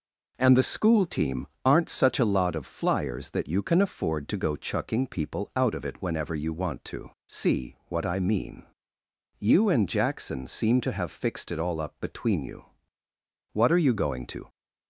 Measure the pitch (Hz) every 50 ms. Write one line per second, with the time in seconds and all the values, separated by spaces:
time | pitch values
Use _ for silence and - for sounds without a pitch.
0 | _ _ _ _ _ _ _ - 123 131 131 123 123 - - - - 220 233 214
1 | 185 - - - 80 67 65 64 73 - _ _ _ 131 143 170 160 - - -
2 | 139 127 - - 120 107 98 95 92 90 80 78 76 - - - - 180 156 101
3 | 76 67 60 65 76 - - 95 - - 82 98 - - 170 180 196 - - -
4 | - 82 80 78 73 - - 95 - 78 76 - - - - 85 76 - 113 117
5 | 135 - - - 76 - - 85 104 - _ 127 131 113 82 73 67 69 65 -
6 | 95 90 82 80 76 69 82 76 76 80 78 82 92 85 69 62 _ - - 60
7 | 55 - _ _ _ _ - - - 185 135 69 64 60 - _ _ _ 85 85
8 | 87 90 87 98 92 92 110 85 62 57 52 - - _ _ _ _ _ _ _
9 | _ _ _ _ _ _ _ _ 101 104 135 190 226 214 170 120 101 85 - 104
10 | 110 135 143 - - - 76 67 65 - - - - 107 120 127 - 139 101 98
11 | 90 82 - - - 117 - - - - 87 78 82 90 85 80 78 76 _ _
12 | - - _ - - 117 101 80 67 58 50 50 - _ _ _ _ _ _ _
13 | _ _ _ _ _ _ _ _ _ _ _ 104 113 127 165 180 165 135 117 92
14 | 82 73 65 62 62 - - - - - _ _ _ _ _ _ _